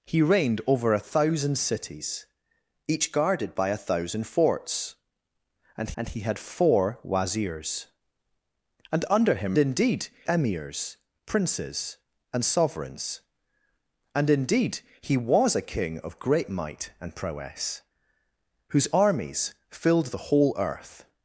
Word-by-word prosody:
He 160 Hz, -, +2 dB
reigned 150 Hz, -, +4 dB
over 120 Hz, -5 st, +4 dB
a 105 Hz, -, +3 dB
thousand 150 Hz, +3 st, +1 dB
cities 75 Hz, -8 st, -3 dB, 0.6 s
each 155 Hz, 0 st, +1 dB
guarded 155 Hz, +5 st, +1 dB
by 95 Hz, +1 st, 0 dB
a 105 Hz, -, -1 dB
thousand 85 Hz, +5 st, -3 dB
forts 110 Hz, -, +1 dB, 0.8 s
and -, -, -5 dB
and -, -, -5 dB
he -, -, -7 dB
had -, -, -3 dB
four 100 Hz, +5 st, +2 dB
Wazirs 95 Hz, -4 st, -2 dB, 1.0 s
and 160 Hz, 0 st, +1 dB
under 210 Hz, +3 st, +5 dB
him 100 Hz, +3 st, 0 dB
indeed 150 Hz, -, +3 dB, 0.2 s
Emirs, 95 Hz, -, -1 dB, 0.3 s
Princes 160 Hz, -, -2 dB, 0.4 s
and 120 Hz, -2 st, 0 dB
Sovereigns; 140 Hz, -, 0 dB, 0.9 s
and 145 Hz, +1 st, +2 dB
indeed 150 Hz, -, +3 dB, 0.2 s
he 140 Hz, -, +1 dB
was 120 Hz, -2 st, +4 dB
a -, -, -1 dB
King 80 Hz, 0 st, -4 dB
of 80 Hz, +1 st, -11 dB
great 145 Hz, +2 st, +1 dB
might 80 Hz, -6 st, -6 dB
and -, -, -11 dB
prowess 70 Hz, -2 st, -5 dB, 0.9 s
whose 145 Hz, -2 st, +3 dB
armies 185 Hz, -, +2 dB, 0.2 s
filled 165 Hz, 0 st, +3 dB
the -, -, -9 dB
whole 145 Hz, -1 st, +5 dB
earth. -, -, -5 dB
130 Hz, 120 wpm, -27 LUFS, 95-160 Hz, 1.0 s, under